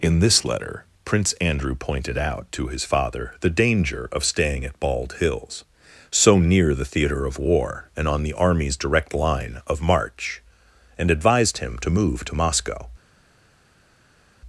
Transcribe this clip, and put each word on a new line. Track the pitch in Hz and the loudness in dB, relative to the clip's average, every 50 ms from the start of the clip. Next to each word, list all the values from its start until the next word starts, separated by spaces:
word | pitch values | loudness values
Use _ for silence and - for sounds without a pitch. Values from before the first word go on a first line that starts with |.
In | - 82 82 | 2 2 4
this | 82 92 117 - - - | 4 4 4 4 2 2
letter | 60 57 - - - - - - _ _ _ _ | 0 -4 -4 -6 -10 -12 -12 -14 _ _ _ _
Prince | - - 104 98 - - | -2 0 0 0 -2 -2
Andrew | - 87 85 76 69 69 67 64 | -2 -2 0 0 0 -2 -4 -4
pointed | 65 - - 73 67 69 - - | -4 -4 -4 -4 -4 -4 -4 -4
out | 71 73 76 - - - _ - | -4 -4 -4 -4 -6 -10 _ -8
to | - 65 | -8 -6
his | 62 65 64 - | -6 -6 -8 -4
father | - - 71 65 60 57 60 64 - - - | 0 0 0 0 -2 -6 -8 -10 -10 -10 -2
the | - 90 | -2 0
danger | 82 98 113 120 113 101 85 69 - 65 60 - | 2 4 2 4 4 2 0 0 -2 -8 -8 -6
of | - 76 - | -6 -4 -4
staying | - - - 80 73 69 65 64 | -2 -2 0 -2 -2 -2 -4 -6
at | 67 - _ | -8 -6 _
Bald | - 71 65 60 62 62 - - | -2 -2 -2 -2 -4 -8 -6 -2
Hills, | - 80 64 - - - - - - _ _ _ _ - - - - _ | -2 -2 -2 -4 -10 -14 -16 -18 -18 _ _ _ _ -20 -20 -20 -16 _
so | - - - 110 101 95 | 0 6 8 8 8 8
near | 85 82 92 95 87 76 69 | 6 6 6 6 6 4 2
the | 65 64 - | 0 -4 -4
theater | - 78 73 71 71 69 69 | -2 -2 0 0 -2 -2 -4
of | 67 67 | -4 -4
war | 71 69 78 87 73 60 - - - - _ _ | -4 0 2 2 2 0 -2 -8 -12 -16 _ _
and | 78 78 | -4 -2
on | 76 73 73 76 | -2 0 -2 -2
the | 76 76 | -4 -2
army's | - 90 90 87 82 73 69 69 | 0 2 2 2 2 0 -2 -4
direct | - - 71 76 80 - - - | -4 -2 0 0 0 0 0 -4
line | 71 76 80 76 62 60 57 58 62 - | 0 0 0 0 -2 -4 -8 -12 -12 -6
of | - 78 73 | -4 -4 0
march, | 80 80 90 71 55 53 _ - - - - - _ - _ _ _ _ _ _ _ _ _ | 2 4 4 4 2 -2 _ -12 -10 -10 -10 -12 _ -20 _ _ _ _ _ _ _ _ _
and | - 85 87 | -2 0 0
advised | 82 78 76 113 120 123 113 - - - | 0 4 4 4 4 4 2 0 -2 -4
him | - 62 58 - - | -10 -10 -8 -6 -2
to | - | 0
move | 82 104 107 80 64 - - | 2 2 2 0 -2 -4 -8
to | - - | -6 -2
Moscow. | 76 85 82 - - - - - - - - - - _ _ _ _ _ _ _ _ _ _ _ _ _ _ _ _ _ _ _ _ _ _ _ _ _ _ _ _ - | 0 0 0 0 -2 -4 -4 -10 -10 -12 -16 -18 -20 _ _ _ _ _ _ _ _ _ _ _ _ _ _ _ _ _ _ _ _ _ _ _ _ _ _ _ _ -20